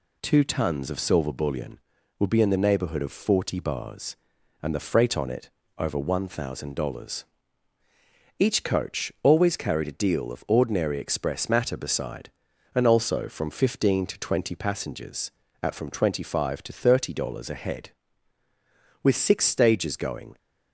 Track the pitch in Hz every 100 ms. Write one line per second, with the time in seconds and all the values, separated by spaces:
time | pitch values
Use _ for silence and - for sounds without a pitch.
0 | _ _ - 147 143 - 104 73 67 76
1 | - 90 76 64 76 65 55 57 _ _
2 | _ _ 101 113 101 95 101 98 87 80
3 | 69 - - 95 92 92 80 65 53 50
4 | - - _ _ _ _ 78 76 - 117
5 | 120 - 65 64 - _ _ - 80 71
6 | 73 92 95 - 67 64 71 69 73 60
7 | 55 - - _ _ _ _ _ _ _
8 | _ _ _ _ 214 - - 85 - -
9 | - _ 135 160 175 - 107 80 73 69
10 | 101 80 60 62 - 117 123 98 78 71
11 | - - 82 71 - 82 123 69 73 -
12 | 64 53 - _ _ _ _ 127 123 113
13 | - 62 52 - 78 - 127 - 104 95
14 | 92 - - 87 - - 104 98 78 67
15 | 50 - - _ _ _ 82 - 73 -
16 | 107 - 85 80 69 71 - - 120 127
17 | - 69 64 55 60 73 98 64 - _
18 | _ _ _ _ _ _ _ _ _ _
19 | 139 - - 208 - - 117 110 80 -
20 | 69 58 - - _ _ _